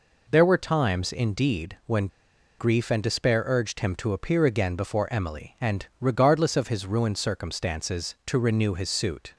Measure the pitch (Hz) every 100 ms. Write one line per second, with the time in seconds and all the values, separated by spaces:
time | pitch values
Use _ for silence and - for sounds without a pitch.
0 | _ _ _ 151 175 180 - 160 120 92
1 | 90 - 117 98 139 92 80 - - 110
2 | 98 _ _ _ _ _ 117 117 - 113
3 | 104 - 131 113 120 127 107 - 98 90
4 | 113 95 - 165 151 110 92 90 101 107
5 | 101 117 87 78 - _ 117 98 - _
6 | 127 117 135 156 160 151 113 110 95 110
7 | 117 101 - 95 87 - 92 82 - 90
8 | - - - 131 117 110 107 90 95 -
9 | 104 71 -